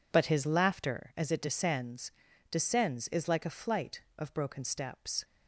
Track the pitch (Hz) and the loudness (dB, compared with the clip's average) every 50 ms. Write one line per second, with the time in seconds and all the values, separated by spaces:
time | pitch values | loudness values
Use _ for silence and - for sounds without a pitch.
0 | _ _ - 165 147 - 160 147 131 151 156 170 185 196 190 - - 143 120 - | _ _ 4 4 6 6 2 2 4 2 4 4 4 4 2 0 -2 -4 -4 -4
1 | - - _ - 160 135 165 156 - 147 - - - 175 151 131 123 120 120 123 | -8 -10 _ -4 0 0 0 0 0 -4 -2 0 0 0 0 0 -2 -6 -8 -10
2 | - - _ _ _ _ - _ _ _ - 165 - - - 226 226 165 127 120 | -12 -14 _ _ _ _ -20 _ _ _ -2 -2 0 2 4 4 4 2 0 -4
3 | - - - 170 151 - 165 160 - 165 - - - - 226 190 127 - - - | -4 -2 -2 -2 2 2 0 0 0 -4 -8 -6 -2 -2 0 0 -2 -4 -10 -16
4 | _ _ _ - 156 - _ 156 143 135 - 143 131 - - - 139 127 - _ | _ _ _ -8 -8 -4 _ -2 -2 -2 -4 -8 -6 -6 -4 -4 -4 -6 -6 _
5 | _ - - - - _ _ _ _ | _ -6 -6 -6 -6 _ _ _ _